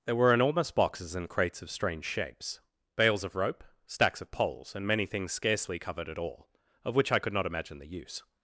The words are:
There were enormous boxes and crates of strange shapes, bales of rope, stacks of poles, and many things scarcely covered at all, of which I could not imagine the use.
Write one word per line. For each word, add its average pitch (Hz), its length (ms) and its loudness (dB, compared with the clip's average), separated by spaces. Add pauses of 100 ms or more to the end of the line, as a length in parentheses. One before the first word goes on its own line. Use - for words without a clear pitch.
There 120 100 0
were 123 180 8
enormous 147 380 4
boxes 85 420 2
and 87 160 -4
crates - 320 0
of 87 80 -12
strange 82 360 -4
shapes, - 540 -6 (380)
bales 107 260 2
of 95 120 -8
rope, 98 280 -2 (220)
stacks - 360 0
of - 100 -12
poles, - 420 -2
and 98 140 -6
many 107 180 2
things 95 280 -6
scarcely 107 440 -2
covered 85 300 -6
at 80 100 -8
all, 82 300 -6 (380)
of 120 100 -2
which 135 160 4
I 110 80 4
could 101 140 -4
not 95 120 2
imagine 82 340 -6
the 71 80 -16
use. 85 340 -12 (220)